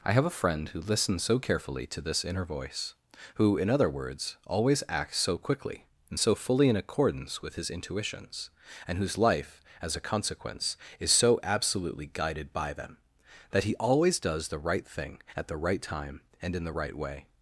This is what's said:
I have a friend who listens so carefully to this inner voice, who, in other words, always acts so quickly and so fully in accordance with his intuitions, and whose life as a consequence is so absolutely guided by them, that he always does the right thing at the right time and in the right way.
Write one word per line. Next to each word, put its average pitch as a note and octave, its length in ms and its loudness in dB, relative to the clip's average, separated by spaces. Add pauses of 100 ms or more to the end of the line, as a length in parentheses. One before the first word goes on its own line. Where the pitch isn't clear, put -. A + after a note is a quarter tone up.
I - 100 2
have C3+ 120 6
a - 160 -4
friend D#2 280 0
who E2+ 120 -8
listens G#2 400 0
so A2+ 160 2
carefully D#2 500 -2
to - 140 -8
this D#2 240 -2
inner F2+ 180 -2
voice, C#2+ 520 -8 (400)
who, G#2 220 6
in G2 120 2
other B2+ 180 4
words, C#2 500 -6 (100)
always B2+ 420 2
acts D2 300 -2
so F2 180 0
quickly - 480 -6 (240)
and - 100 -6
so G#2 180 4
fully C3 340 4
in A2 80 6
accordance - 640 -2
with - 140 -10
his - 140 -6
intuitions, - 800 -8 (380)
and F2 100 -2
whose F#2+ 200 0
life F2+ 440 2 (200)
as E2+ 160 -4
a E2+ 40 -6
consequence - 760 -4 (240)
is - 100 2
so A#2+ 320 8
absolutely F2+ 680 -2
guided D#2 400 -4
by D2+ 180 -4
them, - 260 -12 (540)
that G2 140 4
he G#2+ 100 2
always D3 460 4
does D#2+ 260 -2
the D#2 120 -4
right E2 280 0
thing C#2+ 340 -8 (140)
at - 140 -6
the D#2+ 80 -4
right E2+ 240 0
time D2 400 -8 (200)
and F2+ 140 -2
in F2 80 -2
the E2 100 -4
right D2+ 240 -4
way. C#2+ 300 -6 (160)